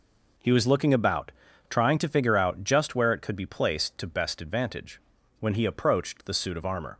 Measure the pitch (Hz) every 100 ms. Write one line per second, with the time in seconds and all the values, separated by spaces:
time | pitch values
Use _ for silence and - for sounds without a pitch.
0 | _ _ _ _ 120 123 113 139 151 131
1 | 101 80 - _ - _ _ - 117 156
2 | 160 147 120 104 92 87 98 135 - 123
3 | 117 110 - 101 95 - 120 78 - -
4 | 87 90 82 - 80 110 127 - - -
5 | _ _ _ _ 110 104 107 - 156 101
6 | - - - 98 98 82 92 92 69